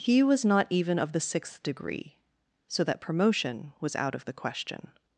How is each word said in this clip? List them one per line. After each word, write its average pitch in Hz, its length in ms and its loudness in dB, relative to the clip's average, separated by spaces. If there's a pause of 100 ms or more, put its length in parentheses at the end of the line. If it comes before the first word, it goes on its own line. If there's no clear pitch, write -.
He 247 220 4
was 277 200 4
not 202 280 4
even 175 260 2
of 156 160 0
the 160 80 0
sixth - 420 -4
degree, - 580 -8 (500)
so - 160 -2
that - 160 -4
promotion 151 800 -2
was 151 160 -4
out 135 180 -2
of 135 80 -8
the - 160 -10
question. - 520 -10 (260)